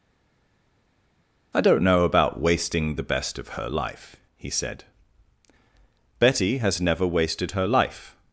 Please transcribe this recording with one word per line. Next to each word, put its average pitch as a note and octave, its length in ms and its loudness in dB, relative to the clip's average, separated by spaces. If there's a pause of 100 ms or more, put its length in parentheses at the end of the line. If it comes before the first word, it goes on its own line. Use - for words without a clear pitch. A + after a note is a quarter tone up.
(1500)
"I F#3 80 0
don't F3+ 220 4
know F2+ 180 4
about D#2+ 380 2
wasting D#2+ 560 0
the C#2 80 -6
best - 340 -6
of - 120 -12
her A1+ 200 -8
life," B1+ 460 -8 (220)
he D2 120 -12
said. - 340 -8 (1300)
"Betty A#2+ 400 2
has G2 240 -2
never F2 240 2
wasted E2+ 460 0
her F#2+ 160 -2
life. - 480 -2 (160)